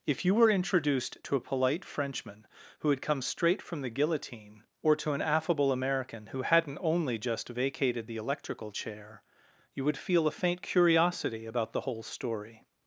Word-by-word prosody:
If 145 +4 0
you 185 - +5
were 230 +1 +7
introduced 165 - +1
to - - -1
a - - +2
polite 135 +7 0
Frenchman 135 -7 -6 0.3
who 150 - 0
had 140 -2 +1
come 150 -3 0
straight 170 +7 +1
from 165 -4 -7
the 130 - -3
guillotine, 115 -7 -3 0.2
or 155 -1 +5
to 150 0 -2
an 140 - -2
affable 155 -2 +2
American 130 -4 -2
who 130 - -5
hadn't 165 -2 +3
only 160 -8 +1
just 115 +1 -3
vacated 125 -2 -1
the 115 0 -8
electrical 110 -2 -5
chair, 105 +1 -8 0.5
you 135 - -4
would 150 -1 +1
feel 170 -2 +2
a - - +2
faint 180 0 -1
curiosity 165 -10 +3
about 115 -1 -2
the - - -1
whole 115 -4 -5
story. 110 -2 -7
135 Hz, 175 wpm, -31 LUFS, 115-160 Hz, 0.5 s, were